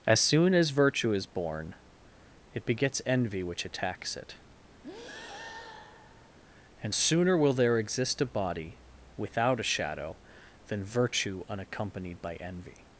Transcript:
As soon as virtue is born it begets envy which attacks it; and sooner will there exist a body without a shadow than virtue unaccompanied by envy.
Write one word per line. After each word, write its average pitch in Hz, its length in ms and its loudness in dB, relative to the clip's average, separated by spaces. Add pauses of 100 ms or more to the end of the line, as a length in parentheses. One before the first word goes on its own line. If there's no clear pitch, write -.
As 110 120 6
soon 175 360 4
as 165 160 6
virtue 135 420 4
is 98 140 0
born 80 480 -6 (760)
it 117 120 -8
begets 131 400 0
envy 120 380 0
which 87 220 -6
attacks - 520 -6
it; - 180 -14 (2500)
and 107 140 -6
sooner 175 420 4
will 143 180 6
there 120 260 4
exist 123 420 -2
a 135 40 2
body 85 500 -4 (420)
without 117 420 2
a 104 100 -2
shadow 76 460 -4 (520)
than 101 180 -4
virtue 104 640 0
unaccompanied 95 720 -8
by 85 140 -8
envy. 90 500 -12 (140)